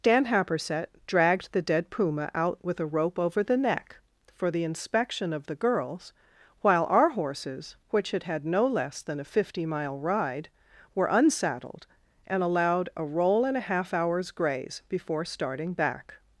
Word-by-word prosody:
Dan 245 Hz, +4 st, +6 dB
Happersett 170 Hz, -, 0 dB, 0.2 s
dragged 180 Hz, +2 st, +3 dB
the 190 Hz, -, +2 dB
dead 170 Hz, +1 st, 0 dB
puma 155 Hz, -9 st, -1 dB
out 165 Hz, +2 st, 0 dB
with 180 Hz, 0 st, -3 dB
a 165 Hz, -, -1 dB
rope 160 Hz, +3 st, -1 dB
over 175 Hz, +4 st, +1 dB
the 250 Hz, +5 st, +2 dB
neck 255 Hz, -3 st, -1 dB, 0.4 s
for 180 Hz, -, -1 dB
the 170 Hz, -1 st, -1 dB
inspection 175 Hz, +4 st, -1 dB
of 150 Hz, -2 st, -5 dB
the 155 Hz, -, -7 dB
girls, 240 Hz, -, -1 dB, 0.5 s
while 180 Hz, -6 st, +5 dB
our 310 Hz, -, +6 dB
horses, 140 Hz, -, -6 dB
which 205 Hz, -2 st, +1 dB
had 195 Hz, -4 st, -2 dB
had 160 Hz, -4 st, -4 dB
no 180 Hz, +9 st, +3 dB
less 225 Hz, -, -2 dB
than 150 Hz, -3 st, -6 dB
a 140 Hz, -, -8 dB
fifty 180 Hz, -1 st, -1 dB
mile 150 Hz, -3 st, -4 dB
ride, 190 Hz, +9 st, -2 dB, 0.5 s
were -, -, +2 dB
unsaddled 165 Hz, -, +2 dB, 0.4 s
and 190 Hz, -1 st, -1 dB
allowed 175 Hz, 0 st, +2 dB
a 160 Hz, -, -3 dB
roll 180 Hz, -, +3 dB
and 265 Hz, 0 st, 0 dB
a 250 Hz, -, -5 dB
half 185 Hz, -1 st, -1 dB
hour's 175 Hz, +1 st, 0 dB
graze 145 Hz, -7 st, -3 dB
before 165 Hz, -4 st, -3 dB
starting 160 Hz, -1 st, -5 dB
back. 155 Hz, -4 st, -2 dB
175 Hz, 170 wpm, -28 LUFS, 155-195 Hz, 0.5 s, Dan